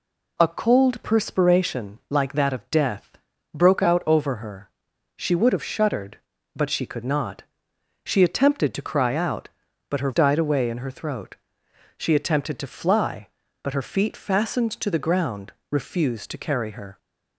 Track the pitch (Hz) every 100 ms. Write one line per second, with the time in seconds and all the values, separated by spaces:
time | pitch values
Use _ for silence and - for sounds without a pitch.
0 | _ _ _ - 165 - 226 247 262 240
1 | - 220 - - 180 180 180 131 104 104
2 | _ 143 139 139 139 127 _ 156 139 101
3 | _ - _ _ _ 143 180 190 180 175
4 | - 156 139 117 107 98 98 _ _ _
5 | _ _ - 175 240 165 - - 214 117
6 | 101 - _ _ _ - 147 - 127 117
7 | 120 143 110 98 _ _ _ _ _ _
8 | - 196 180 - 277 285 135 - - 151
9 | 123 139 175 113 - _ _ _ _ 143
10 | 139 147 143 147 151 143 120 117 131 -
11 | 156 127 92 - _ _ _ _ _ _
12 | - 151 - 151 - 139 135 - 165 214
13 | 127 104 104 _ _ _ 139 135 - 196
14 | 208 - - 196 220 - 233 - 202 165
15 | 156 185 151 101 98 _ _ 143 - 180
16 | 143 113 - 139 - 135 110 104 101 98
17 | _ _ _